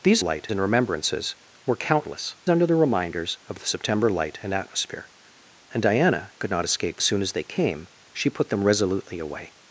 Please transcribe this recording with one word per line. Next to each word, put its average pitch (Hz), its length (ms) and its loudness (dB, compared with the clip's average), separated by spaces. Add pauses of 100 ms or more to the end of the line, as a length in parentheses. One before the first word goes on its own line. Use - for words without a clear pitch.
These 208 200 6
light 80 320 -2
and 98 100 0
remembrances 98 760 0 (300)
were 123 100 0
countless - 600 -4 (140)
under 170 160 4
the 165 100 2
reminders 90 600 0 (120)
of 92 100 -8
the - 60 -16
September 107 440 0
light 80 320 -2
and 98 120 -4
atmosphere; - 560 -6 (640)
and 117 100 0
Diana 110 560 2
could 104 100 -4
not 87 160 0
escape - 360 -4
as - 80 -6
soon 101 160 0
as 95 120 -2
they 80 100 -4
came 90 460 -4 (240)
she - 180 -2
put - 180 -2
them 101 160 0
resolutely 98 540 2
away. 78 340 -10 (180)